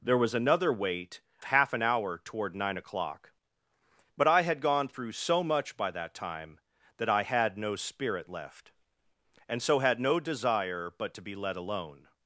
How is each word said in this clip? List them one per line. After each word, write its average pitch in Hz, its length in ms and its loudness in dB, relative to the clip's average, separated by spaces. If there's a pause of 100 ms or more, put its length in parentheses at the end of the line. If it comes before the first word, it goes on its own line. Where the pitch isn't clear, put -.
There 123 160 4
was 117 160 4
another 147 400 4
wait 92 480 -4 (240)
half 135 280 4
an 117 100 -2
hour 107 360 0
toward 101 360 -6
nine 98 240 -2
o'clock, 85 540 -8 (840)
but 147 100 4
I 170 160 6
had 160 180 -2
gone 143 280 2
through 117 240 -8
so 175 300 0
much 151 340 -2
by 98 140 -2
that 85 240 -8
time 80 440 -8 (380)
that 113 120 -2
I 104 140 4
had 107 380 0
no 107 160 -2
spirit 98 540 -6
left, 82 420 -12 (760)
and 117 140 -4
so 147 180 4
had 127 180 4
no 139 220 2
desire 104 760 -2
but 101 180 -6
to 101 80 -14
be 101 120 -10
let 98 220 -4
alone. 90 520 -8 (180)